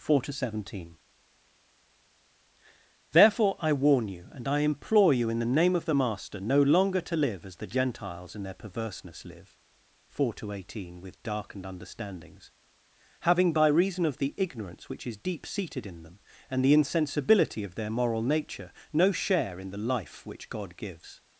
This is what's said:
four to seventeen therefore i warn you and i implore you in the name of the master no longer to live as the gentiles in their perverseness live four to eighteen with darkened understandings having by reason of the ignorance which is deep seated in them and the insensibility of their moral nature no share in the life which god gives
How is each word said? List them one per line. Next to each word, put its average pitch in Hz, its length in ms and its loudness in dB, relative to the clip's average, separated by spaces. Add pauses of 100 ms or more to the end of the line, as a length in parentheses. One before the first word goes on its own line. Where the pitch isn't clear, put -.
four 143 220 4
to 147 100 -6
seventeen 101 640 -6 (2250)
therefore 202 480 6
i 160 120 0
warn 135 360 4
you 90 240 -10
and 120 160 -10
i 143 140 0
implore 156 520 4
you 117 160 2
in 117 80 0
the 117 80 0
name 165 300 2
of 170 100 -2
the 165 80 0
master 120 480 -2
no 131 220 4
longer 180 400 4
to - 140 -4
live 113 280 -2
as 95 120 -10
the 107 100 -8
gentiles 98 680 -4
in 104 80 -8
their 95 120 -6
perverseness 104 720 -10
live 87 320 -16 (500)
four 123 280 -2
to 104 160 -8
eighteen 90 500 -10
with 92 200 -14
darkened 104 440 -8
understandings 92 840 -12 (680)
having 175 320 2
by 156 140 4
reason 170 400 2
of 143 100 0
the - 220 -2
ignorance 113 500 -6
which - 180 -8
is 110 120 -8
deep 180 260 -6
seated 160 400 -6
in 85 180 -10
them 85 180 -18 (300)
and 127 140 2
the 139 80 8
insensibility 151 920 2
of 92 120 -8
their 107 160 -4
moral 117 320 0
nature 127 500 -2 (220)
no 180 180 4
share 117 480 -2
in 95 80 -8
the 101 160 -6
life 117 400 -4
which - 240 -12
god 101 300 -8
gives 90 420 -10 (200)